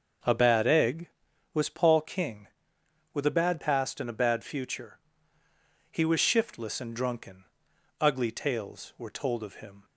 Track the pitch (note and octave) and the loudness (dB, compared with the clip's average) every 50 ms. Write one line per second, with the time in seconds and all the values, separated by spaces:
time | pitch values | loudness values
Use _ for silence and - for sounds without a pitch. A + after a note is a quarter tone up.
0 | _ _ _ _ - - A#2 - B2 B2 A#2 A2+ A2 B2 D3+ D#3+ B2 A#2 D3+ E3 | _ _ _ _ 0 0 4 6 6 6 6 4 4 4 4 4 4 2 -2 -6
1 | E3+ _ _ _ _ _ _ _ _ _ _ D#3 D3+ - _ - - E3 D#3+ D#3 | -12 _ _ _ _ _ _ _ _ _ _ -2 -2 -2 _ 2 6 6 6 6
2 | D3+ - - F#3 F3 C3 G#2+ G#2 G#2 - _ _ _ _ _ _ _ _ _ _ | 2 -2 -6 -4 -4 -4 -6 -12 -18 -20 _ _ _ _ _ _ _ _ _ _
3 | _ _ _ D3 C3 D3 C#3 E3 E3+ F3+ E3+ D3+ - D#3 C#3+ C3+ C3 - - - | _ _ _ -2 -2 0 0 2 0 0 -2 -2 0 0 0 2 0 -2 -6 -8
4 | B2+ A#2+ A2+ G#2+ B2+ A#2+ A#2 A2+ - - - C#3 C3 - - - B2 G#2+ - _ | -8 -8 -2 0 2 2 2 0 -4 -6 -6 -6 -6 -6 -10 -12 -12 -16 -18 _
5 | _ _ _ _ _ _ _ _ _ _ _ _ _ _ _ _ _ _ _ - | _ _ _ _ _ _ _ _ _ _ _ _ _ _ _ _ _ _ _ -2
6 | D#3+ D#3+ E3 D#3 - - - A#3 A3 - - - A2+ G#2 - - B2 A#2 A#2 A2+ | 2 2 2 2 2 2 2 0 0 -2 -8 -10 -8 -8 -6 -8 -8 -8 -4 -2
7 | B2+ B2 A#2+ A#2 - - F#2+ F#2+ _ _ _ _ _ _ _ _ _ _ _ _ | -2 -2 -2 -6 -10 -16 -20 -20 _ _ _ _ _ _ _ _ _ _ _ _
8 | D#3 D3 C#3 B2+ B2 A2+ G#2+ - - D3 B2+ A2+ G2+ G2+ G2+ - - - _ - | 2 2 2 2 -2 -2 -2 -2 -2 -2 -2 -2 -4 -8 -12 -16 -18 -20 _ -12
9 | A#2+ G#2+ _ - - C3 A#2+ A2+ G#2+ G2+ - - - G2+ G2 G2+ - _ _ | -12 -10 _ -4 -2 -2 -2 -2 -4 -8 -10 -14 -16 -16 -18 -20 -20 _ _